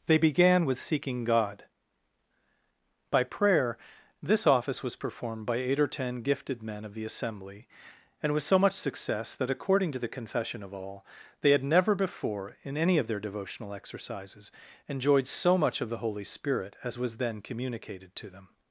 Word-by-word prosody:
They 160 - +7
began 175 +3 +5
with 130 -2 +1
seeking 130 -5 0
God 115 -3 +1 1.5
by 125 - +4
prayer: 130 - +2 0.4
this - - +3
office - - +4
was - - -3
performed 115 -2 -7
by 120 0 -1
eight 130 +3 -1
or 145 - +4
ten 125 -3 -4
gifted 135 -2 -3
men 105 -1 -8
of 105 0 -12
the 110 0 -6
assembly; 100 -2 -4 0.6
and 150 -1 +1
with 150 - +1
so 190 +6 +7
much 195 0 +4
success, 125 - 0
that, 130 -1 -2
according 190 +4 +1
to 130 - -5
the 120 - -3
confession 115 -2 -5
of 100 0 -13
all, 95 0 -11 0.4
they 145 - +6
had 140 -2 +4
never 180 +9 +4
before, 105 - -4
in 140 +1 -7
any 170 +2 +3
of 145 - +2
their 110 -2 -3
devotional 100 0 -7
exercises, 100 - -7 0.4
enjoyed 140 -1 +2
so 180 +6 +6
much 180 - +1
of - - -3
the 115 - -6
Holy 105 -3 -4
Spirit 100 -3 -2
as 125 -1 -2
was 120 -2 -2
then 115 -3 -3
communicated 115 -5 -8
to 105 - -5
them. 95 0 -20
125 Hz, 175 wpm, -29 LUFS, 105-145 Hz, 1.5 s, They